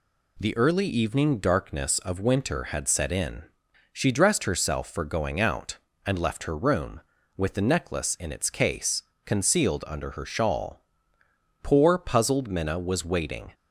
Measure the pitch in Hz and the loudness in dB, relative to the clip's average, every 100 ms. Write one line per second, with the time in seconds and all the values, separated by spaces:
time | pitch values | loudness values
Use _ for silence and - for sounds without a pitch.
0 | _ _ _ - 104 - 131 175 202 117 | _ _ _ -4 -2 4 4 4 0 0
1 | 110 135 147 127 92 92 - 73 67 - | 2 2 2 2 2 2 0 -6 -2 -2
2 | - 90 110 127 - 67 - 76 71 - | -2 -2 2 2 0 -6 -4 -6 -2 -2
3 | 71 92 73 57 - _ _ _ _ - | 0 0 -2 -6 -16 _ _ _ _ 0
4 | 135 123 196 202 - 87 - 67 - - | 0 4 4 4 -2 -2 0 -2 -4 -6
5 | 73 82 71 76 110 62 - - _ _ | -4 -2 -2 0 0 -2 -8 -16 _ _
6 | - 92 82 - - 76 123 143 127 52 | -4 -2 -2 -4 -6 -2 0 0 -4 -12
7 | _ _ _ - 95 - 104 170 - 69 | _ _ _ -4 -2 0 2 0 -2 -6
8 | - - 85 64 - - 113 - - - | -4 -6 -8 -6 -6 0 0 0 -4 -4
9 | _ _ - 104 - 180 117 73 - 76 | _ _ -2 0 2 2 2 0 -4 -8
10 | 69 69 69 - 110 67 - - _ _ | -8 -8 -8 -2 0 0 -6 -14 _ _
11 | _ _ _ _ _ _ - 143 156 175 | _ _ _ _ _ _ 2 6 6 4
12 | - 120 113 135 123 90 78 85 90 92 | 2 2 4 0 0 -2 -2 -2 -2 -2
13 | 85 87 73 58 95 _ _ | 0 -2 0 -8 -12 _ _